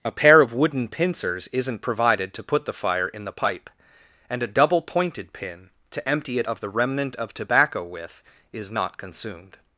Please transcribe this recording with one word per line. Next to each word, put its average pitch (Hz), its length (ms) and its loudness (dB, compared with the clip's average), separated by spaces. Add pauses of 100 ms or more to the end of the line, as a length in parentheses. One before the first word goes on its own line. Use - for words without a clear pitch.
A 117 80 -4
pair 151 300 8
of 120 120 2
wooden 135 340 0
pincers 104 640 -4
isn't 127 260 -2
provided 107 540 0
to 110 100 -12
put 151 220 -2
the 104 80 -6
fire 92 340 -2
in 104 180 -12
the 98 60 -8
pipe, - 400 -4 (580)
and 123 140 -4
a 117 60 -2
double 151 340 4
pointed 170 500 -4
pin, 92 380 -12 (200)
to - 180 -6
empty 135 300 -2
it 113 100 0
of 113 140 -4
the 104 80 -6
remnant 127 480 -2
of 113 180 -8
tobacco 120 500 2
with 85 380 -12 (300)
is 107 180 -8
not 104 260 -4
consumed. 92 600 -12 (180)